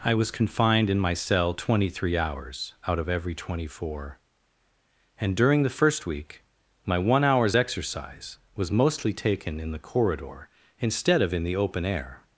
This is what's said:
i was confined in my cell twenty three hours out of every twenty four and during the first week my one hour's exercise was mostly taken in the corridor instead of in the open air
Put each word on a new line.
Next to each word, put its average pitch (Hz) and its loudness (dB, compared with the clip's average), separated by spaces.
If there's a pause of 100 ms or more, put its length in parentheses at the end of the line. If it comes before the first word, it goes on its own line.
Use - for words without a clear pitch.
i 117 2
was 110 0
confined 110 2
in 98 2
my 90 2
cell 87 0
twenty 101 0
three 87 -2
hours 69 -6 (140)
out 87 0
of 80 -4
every 87 -4
twenty 85 -6
four 76 -8 (1000)
and 98 0
during 139 4
the 135 2
first - 2
week 76 -8 (440)
my 92 2
one 117 4
hour's 123 4
exercise - -2 (160)
was 87 -2
mostly 117 2
taken 92 -2
in 80 -6
the 78 -6
corridor - -2 (300)
instead 131 2
of 95 2
in 85 0
the 90 0
open 95 0
air 80 -4 (140)